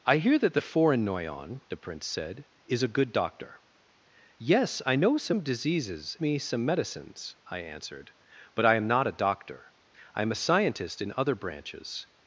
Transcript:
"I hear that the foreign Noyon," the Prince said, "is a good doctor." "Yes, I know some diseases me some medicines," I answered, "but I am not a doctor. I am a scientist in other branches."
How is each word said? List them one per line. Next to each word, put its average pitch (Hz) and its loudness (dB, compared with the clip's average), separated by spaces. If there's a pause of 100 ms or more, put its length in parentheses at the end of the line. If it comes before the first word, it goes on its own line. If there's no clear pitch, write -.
"I 135 6
hear 233 4
that 208 2
the - 2
foreign 147 4
Noyon," 85 -4
the 90 -6
Prince 80 -10
said, 90 -8 (200)
"is 123 0
a 127 0
good 123 0
doctor." - -4 (760)
"Yes, 180 2
I 131 4
know 190 4
some 226 0
diseases 123 -4
me 147 0
some 120 -2
medicines," - -4 (140)
I 90 -6
answered, 76 -14 (420)
"but 113 4
I 113 8
am 110 2
not 123 4
a 104 0
doctor. 95 -2 (400)
I 104 -2
am 110 0
a - -2
scientist 160 0
in 101 -6
other 139 0
branches." - -10 (180)